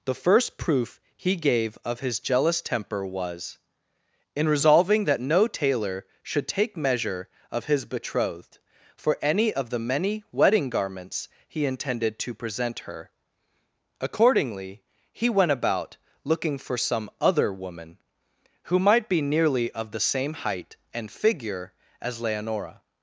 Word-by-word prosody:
The 130 -1 -1
first 200 - +4
proof 130 -8 -1 0.2
he 185 +1 0
gave 120 - +1
of 120 0 -3
his 125 -4 -1
jealous 135 +7 +2
temper 105 -6 -3
was, 90 -2 -6 0.8
in 155 +2 +1
resolving 170 +8 +6
that 145 -4 +2
no 165 - +4
tailor 115 - -1 0.2
should 145 - -2
take 210 +2 0
measure 125 - -1 0.2
of 120 -1 -3
his 145 -3 +1
betrothed 85 +1 -4 0.4
for 150 - 0
any 205 +10 +3
of 135 -4 -3
the 120 -1 -2
many 175 - -1
wedding 195 -10 +4
garments 95 -5 -4 0.2
he 150 -2 -2
intended 125 -5 -2
to 120 - -4
present 115 +1 -4
her. - - -11 0.9
Accordingly, 110 - +2 0.3
he 240 - 0
went 195 -8 +4
about 135 -4 -1 0.3
looking 160 -1 0
for 130 -2 -5
some 110 -2 0
other 150 - +3
woman, 85 -3 -11 0.7
who 180 +1 +2
might 210 +4 +5
be 175 -4 +2
nearly 145 -5 +2
of 115 -1 -7
the 110 - -5
same 135 +7 +1
height 95 - -5 0.2
and 110 -3 -6
figure 110 - -1 0.3
as 120 -1 -5
Leonora. 110 -1 -4
130 Hz, 140 wpm, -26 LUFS, 110-160 Hz, 0.9 s, resolving